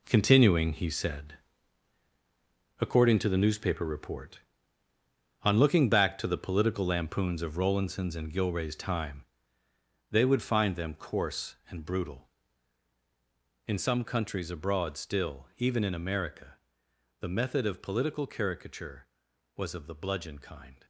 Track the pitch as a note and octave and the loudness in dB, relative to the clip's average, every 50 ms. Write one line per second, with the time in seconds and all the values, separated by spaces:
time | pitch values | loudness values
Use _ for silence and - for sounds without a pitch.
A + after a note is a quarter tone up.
0 | _ - - A2 - - C3+ C3+ B2 G#2 F2 E2 E2 D#2+ D#2 - F#2 E2 - - | _ 4 4 4 8 8 8 10 10 8 6 6 2 0 -2 -2 -4 -4 -4 -4
1 | - E2+ D2 C#2+ D2 D2+ - - _ _ _ _ _ _ _ _ _ _ _ _ | -4 -4 -6 -6 -12 -16 -20 -20 _ _ _ _ _ _ _ _ _ _ _ _
2 | _ _ _ _ _ _ _ _ _ _ _ _ _ _ _ _ A2+ - - B2+ | _ _ _ _ _ _ _ _ _ _ _ _ _ _ _ _ -6 4 6 6
3 | B2 A#2+ A2+ G2 - G#2 F#2 F#2+ G2+ G#2+ G#2+ - - F#2+ D#2+ - E2+ D#2+ D2+ D2 | 6 6 6 4 2 2 2 4 2 2 2 2 0 -2 0 0 -2 -4 -4 -8
4 | - - D#2+ C2+ B1+ D#2 - - _ _ _ _ _ _ _ _ _ _ _ _ | -6 -10 -10 -10 -10 -16 -20 -20 _ _ _ _ _ _ _ _ _ _ _ _
5 | _ _ _ _ _ _ _ _ - G#2 G2+ G#2+ C3+ C#3+ - E3+ C#3+ G#2+ A2+ G#2 | _ _ _ _ _ _ _ _ 0 2 4 6 6 6 6 4 4 6 6 4
6 | G2 F#2 - - - F#2 F2 D#2+ - - F#2 G2 G#2+ A2+ G#2 G2+ F#2+ F2 F2+ F2 | 4 2 0 -4 -2 -2 -2 -4 -2 0 0 2 2 2 0 0 -2 0 0 0
7 | E2 D#2+ - G2+ F#2+ F2+ F2 D#2+ E2 D#2 D2+ E2+ F#2 G2 G2 G2 G2 F2+ - - | -2 -2 -2 -2 -2 -2 -2 -2 -4 -4 -2 0 0 2 2 0 -2 -2 -4 -4
8 | F#2 F2+ D#2+ E2 D#2+ D#2+ D#2 F#2+ F#2 F2+ E2+ E2+ D#2+ D#2 D2 - - - F2+ E2 | -4 -4 -4 -6 -8 -4 -2 -2 -2 0 -2 -4 -6 -6 -8 -8 -6 -4 -2 -2
9 | D#2 D2 C#2 C#2+ - _ _ _ _ _ _ _ _ _ _ _ _ _ _ _ | -4 -6 -8 -14 -18 _ _ _ _ _ _ _ _ _ _ _ _ _ _ _
10 | _ _ G#2 G#2+ B2+ B2+ C#3 A#2+ - - A2+ G#2+ G#2+ G2+ F2 F2 E2 D#2+ D#2 - | _ _ 2 2 4 4 2 0 2 0 2 2 2 2 0 -2 -4 -6 -6 -10
11 | - - - G2+ F2 D#2 - - - - - _ _ - F#2 E2 D#2 F2 F#2 F#2+ | -10 -4 -2 -2 -2 -2 -4 -8 -12 -12 -14 _ _ -12 -12 -10 -6 -4 -2 -2
12 | F2+ D#2 C#2 C2+ - _ _ _ _ _ _ _ _ _ _ _ _ _ _ _ | -2 -4 -8 -16 -18 _ _ _ _ _ _ _ _ _ _ _ _ _ _ _
13 | _ _ _ _ _ _ _ _ _ _ _ _ _ - G#2+ F#2+ - C3+ B2 B2 | _ _ _ _ _ _ _ _ _ _ _ _ _ -4 -4 -2 0 0 0 -2
14 | A#2 - - A#2 G#2+ - - F#2+ F2 D#2+ F2 D#2+ E2 G2 G2 F#2+ F2 D#2 C#2+ - | -2 -2 -2 -4 -2 -2 -4 -6 -6 -6 -8 -6 -2 -2 -2 0 -2 -4 -6 -10
15 | - _ G2+ G2 F2+ D#2 C#2 C2+ - _ _ _ B2 B2+ B2 A#2+ G#2 F#2+ F2+ E2+ | -8 _ -2 -2 -2 -2 -6 -10 -16 _ _ _ -4 -2 0 0 -2 -2 -4 -4
16 | E2+ F#2 G2 G2 F2+ D2+ - - C#2+ C#2 - _ _ _ _ _ _ _ _ _ | -4 -4 -2 -2 -4 -4 -8 -14 -20 -20 -20 _ _ _ _ _ _ _ _ _
17 | _ _ _ _ - F2 F2+ G#2 B2 B2+ - C#3 A2+ G#2+ F#2 - - - F#2+ A2+ | _ _ _ _ -8 -4 -2 -2 -2 -2 -2 -2 -2 -2 -4 -4 -8 -4 -2 -2
18 | C3+ D#3 - - G#2+ - - - G#2+ F#2+ F2 D#2+ - E2 - - F2 D2 C#2+ C#2 | -2 -2 -4 -6 -8 -8 -4 -4 -4 -4 -4 -6 -12 -16 -14 -12 -12 -12 -12 -16
19 | - _ _ _ _ _ _ _ _ _ _ - G2 F2 - E2+ D2 D2+ D#2 D2+ | -20 _ _ _ _ _ _ _ _ _ _ -8 -8 -6 -8 -10 -10 -12 -12 -8
20 | F2 F#2+ G2 F2+ E2+ D#2+ D2 D2 - - D#2+ D2 C2 C2 C2 _ - | -4 -4 -4 -4 -6 -10 -14 -14 -16 -18 -18 -18 -18 -20 -20 _ -20